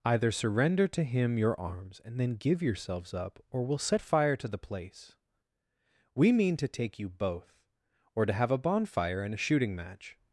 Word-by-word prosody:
Either 115 0 +3
surrender 130 - +3
to 170 -3 -1
him 125 -3 +1
your 110 -1 +2
arms 90 +2 -10
and 115 +3 -10
then 125 -1 0
give 145 - +1
yourselves 90 - -4
up, 95 +2 -8
or 125 -1 -2
we'll 145 +4 -1
set 210 +9 +1
fire 150 -7 +3
to 130 - -7
the 105 -3 -7
place. 95 -3 -12 1.0
We 165 - +7
mean 200 -8 +4
to 140 -2 -2
take 115 -4 -6
you 100 -2 -6
both, 90 -1 -6 0.5
or 110 -1 +3
to 110 - +1
have 120 +5 +1
a 135 - +4
bonfire 130 - -1
and 100 +2 -5
a 105 - -4
shooting 125 -10 +2
match." 90 +2 -13
115 Hz, 190 wpm, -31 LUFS, 95-140 Hz, 1.0 s, We